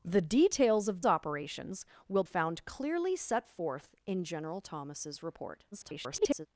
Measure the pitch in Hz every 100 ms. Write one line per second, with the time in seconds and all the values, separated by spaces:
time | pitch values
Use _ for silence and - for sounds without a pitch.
0 | 175 196 156 240 381 - 247 220 202 185
1 | 208 160 156 147 143 - 127 190 - -
2 | - 196 180 180 160 170 - - 285 339
3 | 359 370 - 233 - - 165 135 - _
4 | - 185 165 165 156 185 - 156 143 147
5 | 156 139 165 - 95 - _ - - 143
6 | - 151 415 - 156